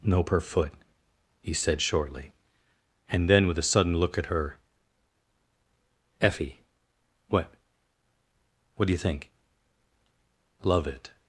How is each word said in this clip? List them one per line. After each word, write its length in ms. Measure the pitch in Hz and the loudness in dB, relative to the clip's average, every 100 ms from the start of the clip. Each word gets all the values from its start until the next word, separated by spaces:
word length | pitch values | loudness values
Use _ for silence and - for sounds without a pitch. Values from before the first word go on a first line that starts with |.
"No 200 | 107 90 | 2 2
per 180 | 85 90 | 2 -2
foot 320 | - - 76 - _ _ _ _ _ _ | 0 -2 -2 -8 _ _ _ _ _ _
he 120 | - | -8
said 280 | 82 - 76 | -4 -2 -2
shortly, 500 | - 82 73 - 71 _ _ _ _ _ _ _ _ | -2 -2 -4 -10 -18 _ _ _ _ _ _ _ _
and 200 | 92 87 | -2 4
then 180 | 101 92 | 6 4
with 100 | 85 | 0
a 120 | - | 0
sudden 280 | 104 87 85 | 2 2 0
look 200 | 87 - | 0 -2
at 100 | - | -4
her, 300 | 85 73 - _ _ _ _ _ _ _ _ _ _ _ _ _ _ _ _ | -4 -4 -10 _ _ _ _ _ _ _ _ _ _ _ _ _ _ _ _
"Effie, 420 | 104 - 69 - _ _ _ _ _ _ _ | 0 0 -8 -10 _ _ _ _ _ _ _
what 240 | 101 - _ _ _ _ _ _ _ _ _ _ _ _ - | -2 -2 _ _ _ _ _ _ _ _ _ _ _ _ -4
what 120 | 101 | 0
do 60 | |
you 60 | 90 | 0
think 300 | 95 71 - _ _ _ _ _ _ _ _ _ _ _ _ _ | -2 -4 -12 _ _ _ _ _ _ _ _ _ _ _ _ _
love 260 | 95 90 73 | 0 2 0
it?" 240 | 65 - _ | -10 -18 _